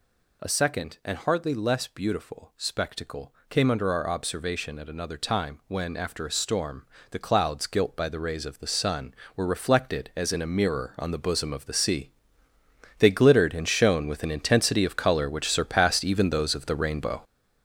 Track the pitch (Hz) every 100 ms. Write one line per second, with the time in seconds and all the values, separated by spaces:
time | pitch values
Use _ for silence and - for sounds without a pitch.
0 | _ _ _ _ - - 143 117 82 -
1 | - 92 - 170 165 120 110 127 - -
2 | 101 87 - - - _ - - 90 -
3 | - 71 69 _ _ 143 131 113 98 87
4 | 76 85 - 82 87 87 - 76 76 80
5 | 82 78 - 110 76 73 _ 95 87 82
6 | 87 - 78 - - 104 76 67 _ -
7 | - 90 - 110 78 73 - 101 95 -
8 | 82 80 82 80 71 - - - 101 80
9 | 65 - - - 90 90 - 127 - 73
10 | - - 87 85 82 90 101 71 64 -
11 | 87 82 90 82 78 69 - - - 80
12 | 65 _ _ _ _ _ _ _ - -
13 | 104 95 131 131 80 82 82 - 110 82
14 | 73 76 82 76 - 117 - 110 92 -
15 | 98 82 71 76 - - 80 - 87 -
16 | 90 98 92 78 76 73 - 76 78 76
17 | 57 60 - _ _ _